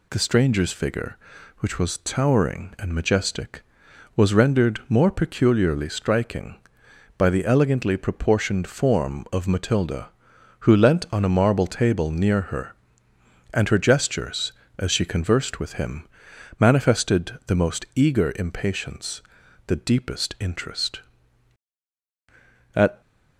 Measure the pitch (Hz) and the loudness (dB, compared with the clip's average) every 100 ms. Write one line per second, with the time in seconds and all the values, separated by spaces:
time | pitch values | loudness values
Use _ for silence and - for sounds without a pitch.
0 | _ 110 - 120 135 104 87 - 71 - | _ -6 2 2 4 2 0 -2 -6 -6
1 | - - - - - _ 104 - - - | -10 -14 -20 -20 -20 _ -6 -2 -4 -4
2 | - - 139 127 73 50 92 - 95 82 | -6 -2 2 4 2 -4 -14 -10 -4 -4
3 | 85 98 - - - - _ _ _ - | 0 0 0 -8 -12 -14 _ _ _ -20
4 | - - 101 101 131 131 120 110 - 113 | -6 2 4 6 4 4 2 0 0 2
5 | 180 - 165 - 123 117 90 73 73 - | 2 0 -6 0 2 4 2 0 -6 -6
6 | - 110 117 - - - _ _ _ - | -2 -2 -2 -10 -12 -18 _ _ _ -20
7 | _ _ 92 92 90 131 139 131 107 95 | _ _ 2 2 2 2 2 0 0 0
8 | - - - 107 - 95 87 - 135 101 | -2 -2 0 0 0 -4 -4 -2 0 2
9 | 67 69 - 92 92 90 - 110 85 67 | 0 -8 -6 -4 -2 -2 0 -2 -2 -6
10 | - _ _ _ _ _ - 107 117 170 | -12 _ _ _ _ _ 4 6 6 4
11 | - 107 98 92 98 98 90 - 120 101 | -2 -2 0 2 2 2 -2 0 0 0
12 | 78 80 101 104 92 67 64 - _ _ | -2 0 0 0 -2 -8 -10 -18 _ _
13 | _ _ _ _ _ - 104 101 117 139 | _ _ _ _ _ -2 2 2 4 2
14 | - - 62 - - - _ - 92 - | 0 -6 -8 -8 -8 -10 _ -8 -4 -2
15 | 87 87 80 123 - - 76 - 62 71 | -2 -2 2 0 0 -10 -10 -6 -8 -8
16 | - _ - - - - 110 139 - 110 | -16 _ -20 -20 -20 2 4 6 2 0
17 | - 95 90 - - 90 85 - - 127 | 2 0 0 -14 -4 0 0 -4 -8 0
18 | 151 123 78 - 87 - 101 92 - - | 0 2 -2 -2 -6 -4 -4 -4 -10 -12
19 | - - _ _ _ _ - 85 - 123 | -14 -14 _ _ _ _ -6 -4 0 -2
20 | - - - - 95 87 - - - - | -2 -8 -8 -6 -6 -6 -10 -8 -8 -10
21 | _ _ _ _ _ _ _ _ _ _ | _ _ _ _ _ _ _ _ _ _
22 | _ _ _ _ _ _ _ - 101 - | _ _ _ _ _ _ _ 2 2 0
23 | _ _ _ | _ _ _